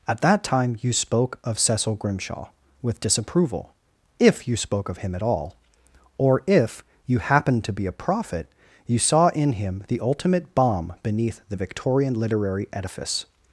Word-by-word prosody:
At 115 0 -2
that 205 +1 +5
time 125 -3 0
you 125 -1 -1
spoke 120 +2 +1
of 115 -3 -4
Cecil 110 -1 +3
Grimshaw 100 -2 -6 0.3
with 115 -4 -3
disapproval, 120 +10 0 0.4
if - - +5
you 120 - 0
spoke 100 0 -3
of 90 - -7
him 95 -2 -6
at 90 - -6
all, - - -2 0.6
or, 130 0 +3
if 175 - +3 0.2
you 125 -1 +2
happened 140 -5 +3
to 110 - -4
be 100 0 -5
a 90 - -3
prophet, - - -4 0.4
you 120 0 +1
saw 160 +8 +6
in 145 -3 +1
him 100 -2 -6
the 120 -1 -3
ultimate 160 +8 0
bomb 95 -10 +1
beneath 115 0 -2
the 100 - -7
Victorian 130 +6 -1
literary 105 -3 -1
edifice. 95 -4 -5
115 Hz, 165 wpm, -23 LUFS, 100-130 Hz, 0.6 s, saw